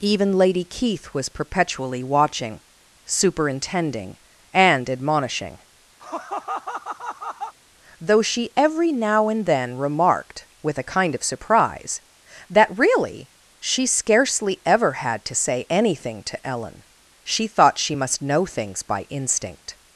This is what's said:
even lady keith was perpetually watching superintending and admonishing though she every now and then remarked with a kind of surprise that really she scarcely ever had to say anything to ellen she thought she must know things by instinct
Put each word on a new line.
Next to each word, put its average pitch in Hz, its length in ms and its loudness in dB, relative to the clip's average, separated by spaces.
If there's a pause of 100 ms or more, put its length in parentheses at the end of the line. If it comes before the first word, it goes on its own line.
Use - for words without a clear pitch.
even 202 300 2
lady 185 300 4
keith - 500 -4
was 135 160 -4
perpetually 131 720 -4
watching 135 560 0 (460)
superintending 147 1120 -2 (340)
and 156 380 4
admonishing 131 720 -2 (2500)
though 214 220 2
she 233 340 -4
every 320 360 2
now 214 360 2
and 220 160 -2
then 127 320 0
remarked 147 720 0 (140)
with 151 160 -4
a - 140 -10
kind 180 220 0
of 123 80 -6
surprise - 800 0 (480)
that 202 300 6
really 247 520 2 (280)
she - 280 -2
scarcely 220 760 2
ever 190 280 4
had 120 320 -4
to - 100 -8
say 127 360 -2
anything 160 540 0
to - 220 -10
ellen 120 380 -8 (380)
she - 240 -2
thought 156 320 6
she - 160 -2
must 135 280 -4
know 143 240 2
things 101 360 -8
by 98 220 -4
instinct - 720 -6 (180)